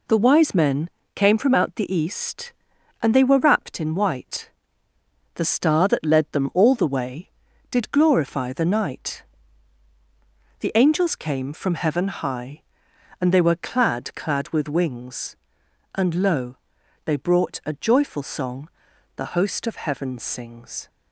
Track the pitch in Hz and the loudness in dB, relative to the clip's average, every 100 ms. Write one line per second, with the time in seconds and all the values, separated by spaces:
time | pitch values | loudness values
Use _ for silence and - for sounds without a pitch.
0 | - 226 233 302 311 180 147 139 165 _ | 0 2 4 4 4 2 2 0 -4 _
1 | _ - 202 214 277 247 - - - 180 | _ 0 2 4 2 2 0 -4 -2 0
2 | 156 - - - - _ _ _ _ _ | -2 -6 -12 -12 -16 _ _ _ _ _
3 | 226 247 262 269 294 - - - 156 165 | 2 4 4 4 6 2 0 -6 -4 0
4 | 202 131 - - - _ _ _ _ _ | -2 -2 -8 -14 -14 _ _ _ _ _
5 | _ _ _ - 165 - 170 156 185 - | _ _ _ -6 -4 0 0 2 2 0
6 | 156 156 156 143 139 180 226 262 156 131 | 4 2 2 -2 0 4 4 4 0 0
7 | 123 135 - _ _ _ _ 247 - 285 | -4 -10 -14 _ _ _ _ -4 0 2
8 | 320 220 139 - 127 127 165 214 180 131 | 4 4 2 -4 -4 -2 0 0 -2 -6
9 | - - _ _ _ _ _ _ _ _ | -12 -14 _ _ _ _ _ _ _ _
10 | _ _ _ _ _ _ 214 226 277 311 | _ _ _ _ _ _ -2 4 4 4
11 | 349 - 165 135 131 156 190 170 160 170 | -2 -2 -4 -4 -4 -4 -4 0 0 0
12 | 190 - 147 127 127 143 _ _ _ _ | -4 -4 -4 -4 -8 -14 _ _ _ _
13 | _ - 180 180 170 170 - 254 208 123 | _ -2 2 4 4 0 -2 0 0 -2
14 | 131 - - 143 139 156 151 156 170 120 | -8 -10 -4 -4 -2 -4 -2 -2 -2 -4
15 | 123 - - - _ _ _ _ _ - | -12 -12 -14 -16 _ _ _ _ _ -2
16 | 185 170 196 151 123 123 _ _ _ _ | -2 0 0 -2 -4 -14 _ _ _ _
17 | - 147 - 175 185 - - 147 - 254 | -4 -4 2 2 0 -6 -10 -6 2 2
18 | 285 151 - - 127 131 151 _ _ _ | 2 -6 -8 -8 -6 -8 -14 _ _ _
19 | _ - 135 175 202 - 240 - - 139 | _ -10 -6 -2 -2 -4 -8 -6 -8 -6
20 | 135 123 - - 117 117 123 - - _ | -6 -8 -10 -10 -12 -16 -14 -14 -14 _
21 | _ | _